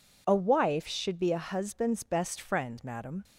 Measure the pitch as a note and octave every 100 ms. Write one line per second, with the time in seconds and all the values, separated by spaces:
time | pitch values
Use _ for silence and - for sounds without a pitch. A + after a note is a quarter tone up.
0 | _ - - G3 F#3 D4 G3+ D3 - -
1 | - F3 F3+ E3+ D#3+ F#3+ G3+ - A#3 A3+
2 | - E3+ F3+ - - F#3 B2+ A#2 C3 A#2
3 | B2+ F3+ -